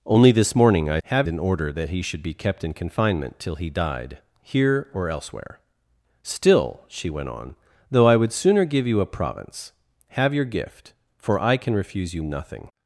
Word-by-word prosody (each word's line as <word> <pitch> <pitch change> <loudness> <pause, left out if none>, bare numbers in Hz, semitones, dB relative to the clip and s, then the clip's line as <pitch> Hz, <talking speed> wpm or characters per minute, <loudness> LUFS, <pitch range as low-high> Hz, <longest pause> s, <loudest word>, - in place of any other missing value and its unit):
Only 120 +4 +8
this 110 -3 +2
morning 105 -11 +5
I 75 +1 0
have 135 -3 0
an 85 0 -4
order 90 -5 -2
that 80 -1 -5
he 90 +1 -5
should 90 - -6
be 80 -1 -8
kept 100 -3 -4
in 80 -2 -6
confinement 85 - -2
till - - -7
he 85 -2 -8
died, 70 -5 -5 0.2
here 135 +1 +1
or 90 -3 -4
elsewhere. 75 -1 -10 0.6
Still," - - +3
she 90 - -8
went 75 -4 -7
on, 65 - -12 0.4
"though 120 -3 +6
I 115 0 +8
would 115 0 +1
sooner 195 - +4
give 140 -6 -1
you 110 -4 +1
a 95 - 0
province, - - -8 0.4
have 135 +2 0
your 145 -1 +1
gift, 115 -6 -8 0.2
for - - -1
I 120 +4 +3
can 120 -3 -3
refuse 95 -3 -4
you 80 -2 -6
nothing. 75 -2 -9
95 Hz, 190 wpm, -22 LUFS, 80-120 Hz, 0.6 s, Only